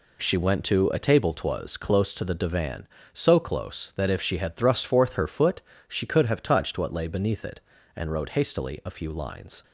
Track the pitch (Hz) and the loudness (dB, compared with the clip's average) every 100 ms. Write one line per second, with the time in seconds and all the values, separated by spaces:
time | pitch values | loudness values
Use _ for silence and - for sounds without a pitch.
0 | _ _ - 92 90 98 - 95 95 - | _ _ -2 2 2 0 2 2 4 2
1 | - 139 90 - 76 58 50 - - 101 | 4 4 4 -2 -4 -4 -6 -8 2 2
2 | 101 - 92 85 87 87 76 60 - - | 2 -2 -4 -2 -2 0 -2 -6 -14 -20
3 | - - - 170 - - 101 - - - | -16 0 6 6 4 -4 -4 -8 -8 -2
4 | 98 92 - 90 90 - 120 131 - 127 | 0 0 0 -2 -4 2 2 2 2 2
5 | 127 - 78 - 160 - _ - _ - | 2 0 -4 2 0 0 _ -20 _ -8
6 | 120 160 123 110 - 123 78 - 82 82 | 0 2 2 -2 2 0 2 -4 -4 -2
7 | 82 92 104 104 - - _ _ _ - | -4 -2 -2 -2 -6 -12 _ _ _ -8
8 | 80 78 76 - - - 65 - - - | -4 -2 -2 0 0 -2 -6 -8 -10 -8
9 | 80 78 65 50 - - _ | -6 -6 -8 -10 -12 -14 _